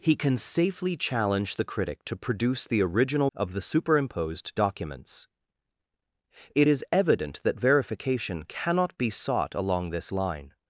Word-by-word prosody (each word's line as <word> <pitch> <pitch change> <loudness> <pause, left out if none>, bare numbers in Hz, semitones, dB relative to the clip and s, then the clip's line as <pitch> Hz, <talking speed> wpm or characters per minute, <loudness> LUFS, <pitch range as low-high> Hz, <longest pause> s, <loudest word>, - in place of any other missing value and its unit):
He 160 -1 +4
can 140 -3 +1
safely 180 +5 +1
challenge 100 -7 0
the - - -1
critic - - -5
to - - -4
produce 125 +2 -1
the 110 -4 +1
original 130 - +2
of 95 -2 -4
the 100 - -4
superimposed 135 - 0
documents. 85 -10 -2 1.3
It 145 +1 +6
is 145 -2 +4
evident 155 - +2
that - - 0
verification 130 - +1
cannot 180 +1 -1
be 120 -2 0
sought 105 - -1
along 90 -3 -1
this 85 +2 -3
line. 90 -8 -4
115 Hz, 140 wpm, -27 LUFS, 90-145 Hz, 1.3 s, It